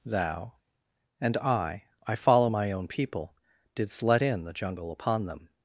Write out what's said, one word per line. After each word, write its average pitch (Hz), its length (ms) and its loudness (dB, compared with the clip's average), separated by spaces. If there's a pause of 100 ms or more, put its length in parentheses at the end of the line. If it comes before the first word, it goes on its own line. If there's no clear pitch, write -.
Thou, 92 480 -2 (640)
and 117 180 0
I 98 460 0 (240)
I 110 80 0
follow 123 340 6
my 104 240 0
own 92 180 -4
people - 480 -6 (380)
didst - 280 -4
let 117 220 4
in 120 220 0
the 85 100 -10
Jungle 90 380 -6
upon 110 340 -2
them. 82 240 -10 (140)